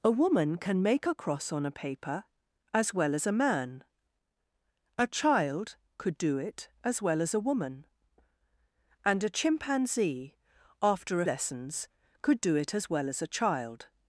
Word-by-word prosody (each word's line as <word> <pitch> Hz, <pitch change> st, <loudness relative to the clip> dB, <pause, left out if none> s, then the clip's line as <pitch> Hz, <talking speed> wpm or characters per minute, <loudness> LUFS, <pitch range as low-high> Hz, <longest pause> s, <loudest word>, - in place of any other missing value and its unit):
A 220 Hz, -, +7 dB
woman 235 Hz, -, +4 dB
can 185 Hz, +1 st, 0 dB
make 245 Hz, -, +3 dB
a 345 Hz, -, +2 dB
cross 150 Hz, -, -4 dB
on 145 Hz, -2 st, -2 dB
a 145 Hz, -, -2 dB
paper 140 Hz, +4 st, -6 dB, 0.5 s
as 220 Hz, -2 st, +3 dB
well 155 Hz, -6 st, +2 dB
as 150 Hz, +6 st, 0 dB
a 205 Hz, -, +2 dB
man; 135 Hz, -, +1 dB, 1.1 s
a 245 Hz, 0 st, +4 dB
child 205 Hz, -, +2 dB, 0.2 s
could 185 Hz, -7 st, -3 dB
do 150 Hz, -5 st, +1 dB
it 175 Hz, +10 st, -7 dB, 0.2 s
as 245 Hz, -2 st, 0 dB
well 165 Hz, -4 st, +2 dB
as 165 Hz, +5 st, 0 dB
a -, -, +4 dB
woman; 185 Hz, -, -2 dB, 1.2 s
and 200 Hz, 0 st, +4 dB
a 215 Hz, -, +2 dB
chimpanzee 250 Hz, -, 0 dB, 0.4 s
after 195 Hz, -3 st, +2 dB
a 175 Hz, -, 0 dB
lessons 135 Hz, -4 st, -3 dB, 0.3 s
could 295 Hz, -5 st, +3 dB
do 170 Hz, -5 st, +3 dB
it 150 Hz, +7 st, 0 dB
as 210 Hz, -4 st, -2 dB
well 145 Hz, -4 st, 0 dB
as 135 Hz, +4 st, -3 dB
a -, -, -2 dB
child. 130 Hz, -, -2 dB
180 Hz, 160 wpm, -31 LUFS, 145-225 Hz, 1.2 s, A